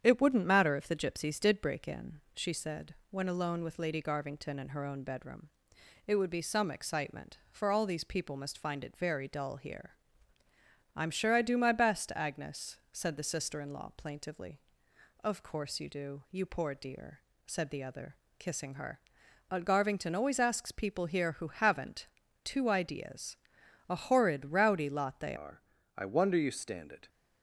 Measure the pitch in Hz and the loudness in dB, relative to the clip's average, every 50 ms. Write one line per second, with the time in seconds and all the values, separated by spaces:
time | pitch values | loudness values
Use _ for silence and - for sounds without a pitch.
0 | - 226 247 - 269 285 262 220 175 170 196 196 185 156 143 143 - - 165 151 | 10 8 8 8 6 6 6 4 6 8 8 8 8 6 2 0 -2 -4 -2 0
1 | - 135 - - - 151 151 - - 208 208 196 - 147 139 - - - - - | 0 -2 -2 -2 -4 -4 -2 4 4 4 4 4 0 -2 -2 -2 -6 -8 -8 -8
2 | - - 156 147 _ _ _ - - - 160 - - 156 151 151 151 151 160 - | -8 -10 -12 -14 _ _ _ -6 -4 -4 -4 -4 -4 -6 -6 -6 -10 -14 -16 -20
3 | _ _ - 190 185 185 180 180 180 170 170 170 170 165 - - 165 160 156 160 | _ _ -4 -2 -2 0 0 0 0 0 0 0 -2 -4 -4 -2 -2 -2 -2 -2
4 | 151 156 151 147 147 147 143 147 - 156 143 139 135 135 135 147 143 139 139 139 | -2 0 -2 0 -2 -4 -8 -6 -6 -6 -6 -6 -6 -6 -4 -4 -4 -4 -4 -6
5 | 131 131 131 131 - 131 127 - - 147 _ _ _ _ - - - - - - | -6 -6 -6 -6 -8 -12 -14 -14 -16 -20 _ _ _ _ -20 -20 -20 -20 -20 -14
6 | _ - 208 202 190 175 175 170 160 - - 214 208 170 135 - - - - 151 | _ 2 4 4 4 2 0 -4 -4 0 0 2 2 2 -2 -6 -6 -2 -2 -2
7 | 143 - - - - - - _ _ _ - - 214 202 202 214 220 190 175 160 | -2 -2 -6 -12 -14 -14 -20 _ _ _ -6 0 2 4 4 4 2 2 -2 -4
8 | - _ - 190 175 - 139 135 139 139 - - - 151 143 139 - - - - | -4 _ -4 -4 -4 -2 -6 -6 -6 -8 -8 -6 -4 -4 -4 -4 -6 -10 -6 -2
9 | 180 175 156 135 135 139 - 147 139 135 - - - 147 - - - - - _ | -2 0 0 -2 -4 -6 -6 -4 -4 -4 -6 -8 -8 -10 -10 -10 -12 -16 -20 _
10 | _ _ _ _ _ _ _ _ _ _ _ _ _ _ _ _ _ _ _ 143 | _ _ _ _ _ _ _ _ _ _ _ _ _ _ _ _ _ _ _ -4
11 | 156 165 - - - 220 233 240 233 233 247 247 240 233 226 226 240 220 196 - | -4 -2 -2 0 2 4 4 4 4 4 2 4 4 4 4 6 4 4 4 0
12 | - - - - 156 147 143 - 143 147 147 - - - - _ _ _ - - | -4 -6 -4 -4 -4 -4 -4 -6 -10 -8 -8 -10 -10 -12 -14 _ _ _ -12 -4
13 | - 170 151 147 151 - - 160 - - - 151 143 143 143 - - - _ - | -4 -4 -4 -2 -4 -2 -2 -2 -4 -4 -6 -6 -6 -8 -8 -10 -10 -12 _ -10
14 | - 156 147 147 - 156 147 - 90 90 147 - _ _ _ _ _ _ _ - | -10 -10 -8 -8 -10 -10 -10 -10 -12 -12 -12 -16 _ _ _ _ _ _ _ -20
15 | - _ _ _ - 214 196 - - - - 151 147 143 - - 151 143 - 143 | -20 _ _ _ -2 -2 -2 -2 -8 -6 -4 -4 -4 -4 -6 -6 -6 -6 -8 -8
16 | 143 139 139 143 - _ - 185 185 - - - 165 147 139 135 - 131 131 - | -8 -8 -10 -12 -14 _ -4 -4 -4 -2 0 -2 -2 -2 -2 -6 -8 -10 -10 -10
17 | - - 147 - _ _ _ _ _ - - - 156 139 - 139 131 131 - 135 | -12 -14 -16 -18 _ _ _ _ _ -6 -2 -2 -2 -2 -4 -6 -6 -6 -8 -10
18 | 131 143 - _ _ _ _ _ - 180 - - - 135 135 139 135 - - _ | -12 -12 -14 _ _ _ _ _ -6 -4 -4 -4 -6 -8 -8 -8 -8 -8 -10 _
19 | _ _ _ _ - - - _ _ _ 185 185 175 202 190 196 202 208 208 180 | _ _ _ _ -20 -20 -20 _ _ _ -4 -2 4 4 4 6 6 4 2 0
20 | - 170 165 190 247 285 262 247 240 240 233 - - - - - 220 202 - - | 0 -2 0 2 2 2 4 4 4 2 2 -2 -6 -8 -6 -2 -2 -2 0 -2
21 | 175 160 165 185 175 165 156 - 165 156 - - 220 214 190 139 131 - - - | -2 0 2 2 2 2 0 -4 -8 -8 -2 4 4 4 4 2 -4 -10 -10 -14
22 | - - _ _ _ _ _ _ _ - - 277 262 233 202 190 175 - - - | -16 -16 _ _ _ _ _ _ _ -4 -2 0 2 4 2 2 2 -2 -6 -8
23 | - - - - - - - _ _ _ _ _ - - - _ _ - 180 - | -8 -10 -10 -10 -10 -12 -12 _ _ _ _ _ -20 -20 -20 _ _ -6 -6 -6
24 | - - 254 262 233 185 147 139 139 143 156 190 214 220 202 165 151 143 143 147 | 2 4 6 6 8 6 4 0 -4 0 4 6 6 6 6 4 0 0 0 0
25 | 143 135 - _ 151 147 - - 73 - - - _ _ _ _ _ _ _ - | -2 -2 -4 _ -6 -6 -6 -6 -8 -12 -14 -16 _ _ _ _ _ _ _ -8
26 | 98 98 107 156 190 196 180 170 151 131 - - - - 101 87 78 71 69 - | -6 2 4 4 4 6 4 4 2 2 -2 -4 -8 -8 -8 -8 -8 -14 -16 -18
27 | - - _ _ _ _ _ _ | -18 -20 _ _ _ _ _ _